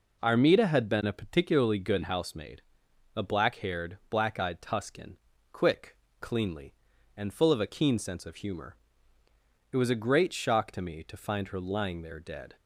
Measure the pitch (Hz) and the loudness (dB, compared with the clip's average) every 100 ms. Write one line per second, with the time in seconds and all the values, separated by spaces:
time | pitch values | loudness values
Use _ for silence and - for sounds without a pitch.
0 | _ _ 113 117 147 202 214 147 107 107 | _ _ 2 6 6 6 6 2 2 0
1 | 104 - - 175 180 156 117 104 95 95 | 0 -4 -2 -2 2 2 2 0 0 -2
2 | 85 92 85 80 67 - _ _ _ _ | 0 -4 -6 -12 -14 -16 _ _ _ _
3 | _ - 92 104 113 - 98 87 85 95 | _ -8 -2 2 2 0 -6 -6 -8 -12
4 | _ 110 110 - 90 87 - 107 - - | _ -2 0 -2 -6 -6 -6 -6 -6 -16
5 | 76 90 _ _ _ - 170 - - _ | -18 -18 _ _ _ 0 2 2 -10 _
6 | _ _ - 117 104 76 69 _ _ _ | _ _ -4 -2 -2 -4 -14 _ _ _
7 | _ - 104 - 160 131 98 - 147 113 | _ -8 -8 2 4 4 0 2 2 2
8 | - 90 - - 101 90 64 - _ _ | -2 -8 -10 -10 -8 -8 -10 -18 _ _
9 | _ _ _ _ _ _ _ 131 123 120 | _ _ _ _ _ _ _ -2 0 0
10 | 110 143 185 - - 110 - - 87 78 | 4 4 4 -2 2 2 0 -6 -6 -8
11 | - 107 - 104 95 95 92 101 98 85 | -14 -10 -4 -2 -2 -6 -4 -2 -2 -6
12 | 82 80 80 73 60 - | -10 -14 -12 -12 -14 -20